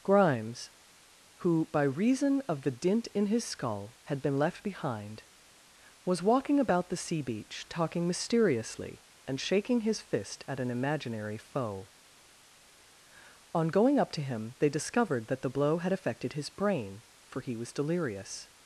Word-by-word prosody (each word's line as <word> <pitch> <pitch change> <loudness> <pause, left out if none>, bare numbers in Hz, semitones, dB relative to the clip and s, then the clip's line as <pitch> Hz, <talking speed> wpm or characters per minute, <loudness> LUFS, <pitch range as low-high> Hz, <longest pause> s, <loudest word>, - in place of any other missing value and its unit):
Grimes, 145 - +4 0.7
who, 165 -3 +2
by 150 -2 +3
reason 260 - +3
of 145 -5 -2
the 145 - +1
dint 185 - +1
in 205 +1 +2
his 230 +3 +2
skull, 105 - -5
had 145 -2 -3
been 140 +1 0
left 150 +5 +1
behind, 115 - -6 0.8
was 180 -1 +1
walking 265 +7 +5
about 180 -9 +3
the 180 - -3
sea 165 -1 -2
beach, 120 -6 -7
talking 170 +1 -1
mysteriously, 180 - +1 0.3
and 135 +1 -3
shaking 210 - +2
his 220 +1 0
fist - - -5
at 140 -2 -5
an 125 -1 -2
imaginary 120 -5 -3
foe. 110 -6 -6 1.7
On 165 -2 +2
going 240 - +6
up - - +2
to 160 - -2
him, 120 -4 -6
they 150 - +4
discovered 155 - 0
that 130 -1 -3
the 135 - -1
blow 145 +4 +3
had 185 +2 0
affected 125 -9 -3
his 150 0 -5
brain, 120 - -2 0.2
for 135 - -8
he 130 -2 -6
was 120 +2 -8
delirious. 145 - -3
150 Hz, 155 wpm, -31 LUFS, 125-195 Hz, 1.7 s, going